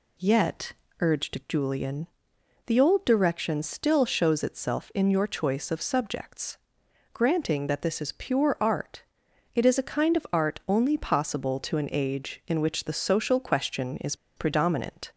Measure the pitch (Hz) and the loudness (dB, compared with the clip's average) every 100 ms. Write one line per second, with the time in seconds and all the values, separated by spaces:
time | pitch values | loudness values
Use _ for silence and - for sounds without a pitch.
0 | _ _ 185 226 185 - - - _ _ | _ _ 2 2 2 -4 -14 -16 _ _
1 | 165 151 - 127 - 156 135 135 139 139 | 0 2 -2 -10 -4 -2 0 -2 -4 -6
2 | 165 _ _ _ _ _ - 233 285 392 | -8 _ _ _ _ _ 0 4 6 4
3 | - 220 180 - - 151 - - 294 311 | 4 4 4 0 -4 -4 -4 -4 2 4
4 | 247 - 165 151 - - - 120 - - | 2 2 2 2 -2 -4 -4 -4 -4 0
5 | 196 190 214 - 143 135 - 165 - 254 | 2 2 0 -2 -2 -2 -4 -6 -2 -2
6 | 220 - - - - - _ _ _ _ | -2 -8 -10 -12 -12 -14 _ _ _ _
7 | _ - 240 349 - 147 143 143 165 - | _ -2 0 2 0 -2 0 -2 -2 -4
8 | 147 - - 262 294 - 220 175 - - | -8 -8 -4 0 0 2 0 0 -4 -16
9 | _ _ _ _ _ - 240 254 262 - | _ _ _ _ _ 4 4 4 -2 0
10 | 311 330 - 170 156 - - 208 254 302 | 2 2 0 0 0 -4 0 2 2 0
11 | - 147 147 139 135 135 - 156 147 143 | 0 0 0 -4 -2 -4 -2 -2 0 -2
12 | 135 135 135 - - 160 156 - - - | -2 -4 -8 -14 -4 0 0 -2 -6 -6
13 | - 202 - 262 - 147 - - 127 139 | 0 0 2 -2 2 -2 0 -4 -6 -4
14 | 147 - _ _ 156 151 170 147 - - | -6 -8 _ _ -2 2 2 0 -4 -10
15 | - | -18